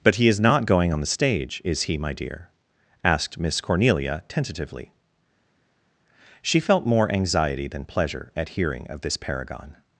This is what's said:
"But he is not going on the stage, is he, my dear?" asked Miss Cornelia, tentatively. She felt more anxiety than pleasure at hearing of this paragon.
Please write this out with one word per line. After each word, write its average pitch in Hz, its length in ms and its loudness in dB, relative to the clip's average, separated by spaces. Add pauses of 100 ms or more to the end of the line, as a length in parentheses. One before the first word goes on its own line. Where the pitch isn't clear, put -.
"But 104 120 6
he 117 120 4
is 104 120 4
not 117 260 4
going 87 260 4
on 76 120 0
the 73 60 -4
stage, 101 580 -2
is 82 180 -2
he, 82 140 -2
my 73 160 -4
dear?" 73 360 -10 (540)
asked 82 340 0
Miss 82 220 -2
Cornelia, 85 720 0
tentatively. 78 640 -8 (1500)
She - 180 2
felt 190 260 2
more 113 240 4
anxiety 80 560 0
than 69 180 -8
pleasure 73 520 -4
at 80 140 -4
hearing 78 360 -4
of 76 140 -12
this 76 160 -4
paragon. 67 580 -10 (240)